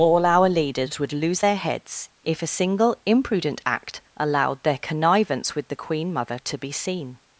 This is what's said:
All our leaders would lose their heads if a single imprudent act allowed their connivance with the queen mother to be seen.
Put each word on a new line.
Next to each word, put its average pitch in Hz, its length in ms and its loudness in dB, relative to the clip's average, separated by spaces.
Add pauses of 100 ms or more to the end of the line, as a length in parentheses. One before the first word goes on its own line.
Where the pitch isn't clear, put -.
All 170 220 4
our 180 240 6
leaders 139 500 0
would 143 140 -2
lose 160 300 0
their 202 160 2
heads - 520 -6 (140)
if - 180 -2
a 165 60 -4
single 190 580 0
imprudent 196 600 0
act - 380 -4 (160)
allowed 139 440 0
their 143 160 0
connivance 160 800 0
with 147 140 -6
the - 120 -6
queen 165 300 -4
mother 123 260 -4
to - 200 -6
be 139 120 -8
seen. 143 480 -6 (220)